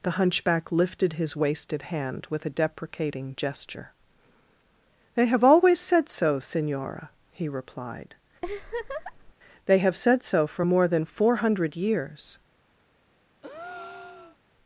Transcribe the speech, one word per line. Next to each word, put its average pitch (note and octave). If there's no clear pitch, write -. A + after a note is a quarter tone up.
The F#3
hunchback F3
lifted F3
his D#3
wasted D3+
hand C#3
with D#3
a D3
deprecating D3
gesture. -
"They A#3+
have A3+
always E4+
said -
so, D3
Signora," D3
he -
replied. C3
"They F#3+
have F3+
said B3
so D#3
for -
more F3+
than E3
four A3+
hundred G3
years." E3+